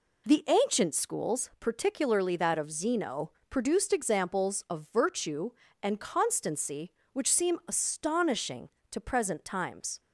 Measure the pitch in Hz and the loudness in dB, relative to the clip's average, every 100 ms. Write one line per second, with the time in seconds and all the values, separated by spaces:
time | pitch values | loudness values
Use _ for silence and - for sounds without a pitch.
0 | _ _ 214 294 - 359 539 - 180 - | _ _ 4 4 6 4 6 2 2 0
1 | - 156 - 247 - _ - 226 403 - | -4 -4 -2 -2 -4 _ -6 -2 -2 0
2 | 277 208 185 175 170 160 151 156 202 240 | 2 2 2 2 2 2 -2 -4 0 0
3 | 135 135 160 _ _ 269 233 359 - 370 | -2 -6 -8 _ _ -2 2 2 2 0
4 | 262 202 180 196 190 202 - 160 151 220 | 2 2 2 0 0 -2 -6 -10 -2 2
5 | 339 - 170 147 214 _ _ _ 202 208 | 2 0 -6 -4 -6 _ _ _ -4 -4
6 | - 349 453 - 180 151 - 143 170 _ | -2 0 2 0 -2 -4 -6 -6 -10 _
7 | _ 269 254 - 349 339 - - - - | _ -4 0 2 2 -2 -2 -4 -2 -4
8 | 311 330 339 220 - 123 - _ _ 220 | -2 0 2 0 -4 -8 -14 _ _ -12
9 | - 254 190 156 - 196 156 87 - - | -2 -2 -2 -4 -6 -6 -6 -6 -10 -10
10 | _ | _